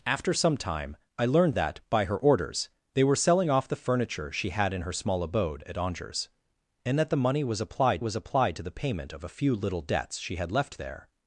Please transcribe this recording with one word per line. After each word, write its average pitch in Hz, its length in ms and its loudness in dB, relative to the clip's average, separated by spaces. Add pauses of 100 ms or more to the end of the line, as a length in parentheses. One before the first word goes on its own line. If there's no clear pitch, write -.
After 139 280 0
some 156 240 2
time 76 400 -4 (200)
I 120 80 2
learned 156 300 4
that, 80 240 0 (100)
by 107 160 2
her 95 120 -2
orders, 117 520 2 (240)
they 135 100 4
were 139 120 4
selling 175 340 4
off 135 180 2
the - 80 -2
furniture 117 560 -2
she - 180 -4
had 95 240 0
in 92 80 -4
her 87 120 -6
small 92 300 0
abode 82 400 -2
at - 140 -8
Angers, 87 520 -4 (560)
and 127 120 2
that 156 120 0
the 165 60 2
money 135 280 2
was 110 180 -2
applied 113 400 2
was 110 180 -4
applied 110 400 0
to 87 80 -10
the 87 80 -6
payment 82 420 -6
of 78 120 -12
a 80 40 -10
few 139 260 0
little 95 260 -2
debts 78 380 -4
she - 180 -8
had 85 140 -4
left 135 280 -2
there. 67 320 -12 (180)